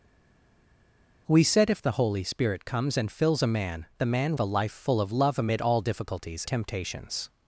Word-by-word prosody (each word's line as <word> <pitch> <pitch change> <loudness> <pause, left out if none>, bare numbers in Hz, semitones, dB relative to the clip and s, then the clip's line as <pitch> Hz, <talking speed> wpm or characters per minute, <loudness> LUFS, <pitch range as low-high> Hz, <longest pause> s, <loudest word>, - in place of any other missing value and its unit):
We 160 +1 +8
said 215 +6 +5
if 205 - -3
the 140 -5 -1
Holy 105 -6 +1
Spirit 100 0 -2
comes 130 +2 -2
and 115 -6 -1
fills 160 0 +1
a 130 - +3
man, 90 -7 -3
the 130 - 0
man 135 +6 0
a - - +1
life 100 +1 -1
full 130 -5 -1
of 105 +1 -2
love 140 +2 +2
amid 110 -2 0
all 120 0 +3
difficulties 95 -7 -6
temptations. 105 -7 -5
115 Hz, 175 wpm, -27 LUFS, 100-135 Hz, -, We